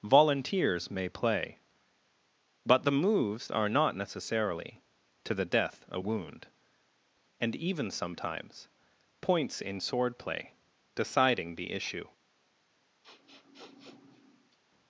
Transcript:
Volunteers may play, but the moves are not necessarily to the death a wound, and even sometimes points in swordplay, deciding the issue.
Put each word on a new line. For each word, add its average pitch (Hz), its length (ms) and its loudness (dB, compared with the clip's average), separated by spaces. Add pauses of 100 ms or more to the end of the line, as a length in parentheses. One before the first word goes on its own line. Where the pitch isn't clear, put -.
Volunteers 139 840 4
may 92 200 -2
play, 95 500 -2 (1040)
but 120 180 4
the 139 80 2
moves 139 600 2
are 107 180 2
not 135 260 2
necessarily 98 840 -4 (420)
to - 100 -4
the 95 120 0
death 90 440 0
a 92 100 -4
wound, 92 500 -4 (920)
and 117 140 0
even 156 360 -4
sometimes - 800 -8 (520)
points 165 400 0
in 98 180 -6
swordplay, 120 720 -4 (440)
deciding 110 600 2
the 90 180 -8
issue. 90 340 -6 (2750)